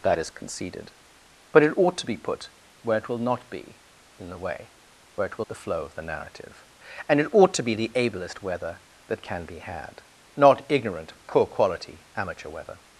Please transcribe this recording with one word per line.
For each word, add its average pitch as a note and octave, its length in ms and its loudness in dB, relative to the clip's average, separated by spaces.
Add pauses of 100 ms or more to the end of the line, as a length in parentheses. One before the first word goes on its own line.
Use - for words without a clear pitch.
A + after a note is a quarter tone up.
That F2+ 160 4
is D#2+ 120 -6
conceded. - 640 -10 (580)
But D3+ 100 10
it D3+ 160 2
ought F3+ 200 4
to - 100 -8
be A2+ 100 -4
put - 320 -8 (320)
where A2+ 160 2
it G#2 100 -4
will A#2+ 120 -2
not A#2+ 320 -2
be - 300 -14 (360)
in F2+ 140 -12
the F#2 60 -10
way; F2+ 340 -6 (420)
where G2 140 -2
it - 100 -10
will A2 100 -4
the A2 60 -12
flow E2 320 -4
of - 80 -16
the D#2+ 80 -8
narrative. - 640 -12 (420)
And D3 100 6
it D3+ 160 0
ought F#3+ 200 8
to - 80 -2
be A#2 120 0
the A2 220 -2
ablest F#2+ 480 -2
weather F2 380 -6 (260)
that G2+ 160 -4
can F2 240 -8
be E2 140 -14
had, - 420 -12 (340)
not C#3 320 6
ignorant, G#2 460 -2 (140)
poor A#2+ 180 6
quality, F2 600 -2 (100)
amateur F2 340 -6
weather. D#2+ 300 -14 (200)